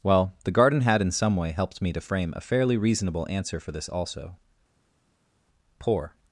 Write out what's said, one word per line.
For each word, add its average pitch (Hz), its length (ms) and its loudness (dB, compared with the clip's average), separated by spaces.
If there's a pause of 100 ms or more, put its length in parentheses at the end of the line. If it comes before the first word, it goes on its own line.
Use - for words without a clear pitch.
Well, 95 300 4 (120)
the 95 60 -2
garden 131 300 4
had 110 200 4
in 92 100 2
some 107 240 0
way 82 160 -2
helped 90 300 -4
me 90 120 -2
to 82 80 -4
frame 92 340 -4
a - 60 -8
fairly 127 360 0
reasonable 101 540 0
answer 92 300 -4
for - 140 -10
this 76 160 -8
also. 87 480 -8 (1400)
Poor 85 360 -2 (160)